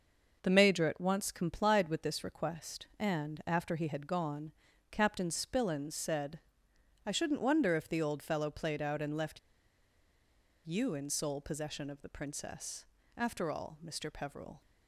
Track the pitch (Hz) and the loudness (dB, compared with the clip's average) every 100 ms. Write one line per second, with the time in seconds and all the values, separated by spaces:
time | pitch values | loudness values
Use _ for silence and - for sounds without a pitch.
0 | _ _ _ _ 196 190 202 170 156 - | _ _ _ _ 6 10 10 8 2 2
1 | 180 196 - - 170 - 208 214 165 160 | 0 0 -2 -2 -2 2 4 6 4 0
2 | 156 - 165 - 156 165 - - - - | -2 -4 -8 -4 -4 -4 -10 -12 -14 -4
3 | 208 170 147 151 - 170 - 165 160 143 | 0 0 -2 -6 0 0 0 -2 -2 -4
4 | 143 180 156 147 156 - _ _ _ - | -2 -2 0 -4 -10 -14 _ _ _ 2
5 | 214 - 175 - - 254 220 151 147 - | 2 2 -2 -2 -2 0 0 0 -4 -6
6 | - 151 143 151 _ _ _ _ _ _ | -2 -2 -2 -10 _ _ _ _ _ _
7 | - 190 330 294 240 320 214 160 - 160 | -4 0 2 2 4 4 4 2 0 0
8 | 151 147 - 156 151 - 160 147 147 151 | 0 -2 -2 0 0 -2 -4 -2 -2 -2
9 | 147 151 156 - _ _ _ _ _ _ | -2 -2 -4 -6 _ _ _ _ _ _
10 | _ _ _ _ _ _ 160 180 262 147 | _ _ _ _ _ _ -4 -2 0 -2
11 | 143 - 151 143 - 151 151 - 143 143 | -4 -4 -2 -4 -6 -6 -6 -6 -8 -10
12 | - - 143 147 - - - - - _ | -14 -10 -8 -8 -10 -10 -10 -12 -16 _
13 | _ - 240 - 165 139 - 151 165 - | _ -4 -4 -2 -4 -4 -8 -12 -10 -8
14 | 151 - 143 - - 143 _ _ | -8 -8 -10 -8 -14 -16 _ _